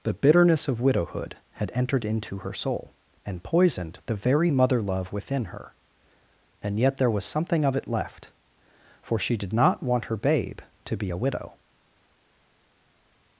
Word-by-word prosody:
The - - -1
bitterness 160 +1 +6
of 120 -4 -1
widowhood 130 - 0 0.2
had - - -5
entered 125 0 0
into 110 -2 -4
her - - -8
soul, - - -4 0.3
and 90 -3 -8
poisoned 120 - +2
the 115 - -1
very 135 - +2
mother 130 -5 +3
love 95 -3 -3
within 115 +4 -3
her; 85 - -14 0.9
and 105 0 -3
yet 135 +3 +2
there 130 -2 +3
was 105 -3 +1
something 155 - +1
of 135 -1 +2
it 135 - -3
left, 115 -2 -5 0.7
for 115 - -1
she 120 +3 0
did 100 -2 -7
not 115 +3 +3
want 125 -2 0
her 115 - -3
babe 105 - 0 0.2
to - - -3
be 100 -2 -4
a 85 - -4
widow. 130 +6 -4
120 Hz, 160 wpm, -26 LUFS, 100-135 Hz, 0.9 s, bitterness